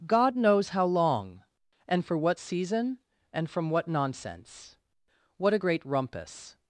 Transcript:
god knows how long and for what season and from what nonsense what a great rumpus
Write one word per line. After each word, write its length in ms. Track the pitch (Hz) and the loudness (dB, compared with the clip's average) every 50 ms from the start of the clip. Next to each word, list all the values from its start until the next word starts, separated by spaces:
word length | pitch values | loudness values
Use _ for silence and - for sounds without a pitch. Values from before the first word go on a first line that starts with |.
| 170 | 0
god 280 | 160 220 233 247 269 254 | 2 4 4 4 2 2
knows 340 | 254 233 208 202 202 196 - | 4 4 4 4 4 2 0
how 180 | - 190 185 | 0 0 2
long 560 | 180 180 175 165 160 135 110 98 95 90 95 _ _ _ _ _ _ _ _ _ | 2 4 4 4 4 2 0 -2 -8 -14 -18 _ _ _ _ _ _ _ _ _
and 160 | - 180 180 - | -2 -2 -2 0
for 140 | - 175 | -2 -2
what 220 | 160 151 170 175 | 0 2 0 0
season 600 | - - - 180 175 185 175 214 226 240 254 262 247 _ _ _ _ _ _ - | -2 -4 -6 -4 -4 -2 -2 -2 -2 -2 -4 -6 -8 _ _ _ _ _ _ -6
and 160 | 156 165 156 | -6 -6 -4
from 200 | - 180 165 160 | -4 -4 -2 0
what 180 | 160 170 - | 0 -2 -2
nonsense 880 | 170 165 147 139 135 127 - - 101 85 87 - - - - - - _ _ _ _ _ _ _ _ _ _ _ _ _ | 0 -2 -2 -2 -2 -6 -8 -12 -14 -14 -14 -18 -20 -20 -20 -20 -20 _ _ _ _ _ _ _ _ _ _ _ _ _
what 140 | _ 180 202 | _ 0 0
a 60 | 208 | 0
great 280 | 208 180 180 165 160 - | 2 0 0 0 0 -2
rumpus 720 | 139 143 135 131 120 - 87 80 - - - - - - _ _ | -2 -2 -2 -2 -2 -8 -14 -14 -14 -18 -20 -20 -20 -20 _ _